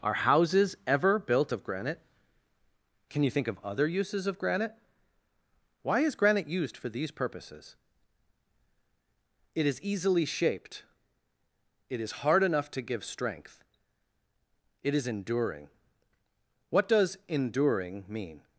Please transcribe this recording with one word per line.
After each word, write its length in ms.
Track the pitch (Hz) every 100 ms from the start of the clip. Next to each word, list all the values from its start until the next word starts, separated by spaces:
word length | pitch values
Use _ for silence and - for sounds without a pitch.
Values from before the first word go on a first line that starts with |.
Are 120 | 107
houses 600 | 101 110 147 170 185 196 - -
ever 320 | 139 185 208
built 340 | - 123 143
of 120 | 104
granite? 360 | - 95 117 170 _ _ _ _ _ _ _ _ _ _ _
Can 140 | 147
you 60 | 143
think 180 | 143 117
of 100 | 95
other 240 | 101 101 151
uses 400 | 180 190 202 185
of 120 | 180
granite? 360 | 185 185 220 - _ _ _ _ _ _ _ _ _ _
Why 180 | 123 208
is 160 | 311 -
granite 320 | 202 208 151
used 280 | 180 135 -
for 120 | 123
these 240 | 113 151
purposes? 640 | - 127 - - 76 - _ _ _ _ _ _ _ _ _ _ _ _ _ _ _ _ _ _
It 120 | 165 147
is 160 | 127
easily 440 | 202 196 185 180 147
shaped. 580 | - 165 98 - - - _ _ _ _ _ _ _ _ _ _
It 100 | 120
is 120 | 110
hard 320 | - 143 185
enough 260 | 190 151 139
to 100 | 135
give 220 | 120 117
strength. 600 | - - 120 80 - - _ _ _ _ _ _ _ _ _ _ _ _
It 120 | 139
is 140 | 143 127
enduring. 600 | 107 95 117 113 76 73 _ _ _ _ _ _ _ _ _ _
What 180 | 175 202
does 300 | 220 185 - -
"enduring" 800 | 151 127 127 147 107 90 98 92
mean? 340 | 110 90 73 _